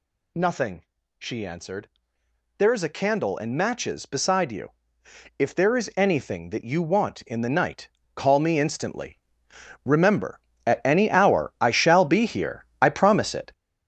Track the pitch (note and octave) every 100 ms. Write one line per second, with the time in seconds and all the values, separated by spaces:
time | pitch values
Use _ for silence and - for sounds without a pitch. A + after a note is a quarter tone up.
0 | _ _ _ E3 F3 - A#2+ F2 _ _
1 | _ _ - A#2+ F#2+ F2 - F#2+ - _
2 | _ _ _ _ _ _ G#3 A#3+ E3 -
3 | G3 A3 A2 F2+ A2 C3+ G#3 A#3+ - D2
4 | - C3+ - F#3+ E3+ F#2+ G#1+ _ _ _
5 | _ - - _ C#3 - G3 B3 G3+ -
6 | G3 D3 - F#2 E2+ G#2 A2+ D#3 D#3+ G3
7 | C3+ - - A2+ A#2+ D#3 A#2 - - _
8 | _ - C3+ C#3+ D#3+ D#3+ D#3 - A2+ -
9 | C#2 _ _ _ _ - - - B2 D3+
10 | F#3 F3+ E2 - _ _ - A#2 B2+ E3
11 | G#3+ F#3 G3 F#2 D2 _ A#2 A2 E3 F3
12 | D#3 F#3+ A#3 G2+ D2 - _ _ C#3+ -
13 | G3 G3 G2+ - - _ _ _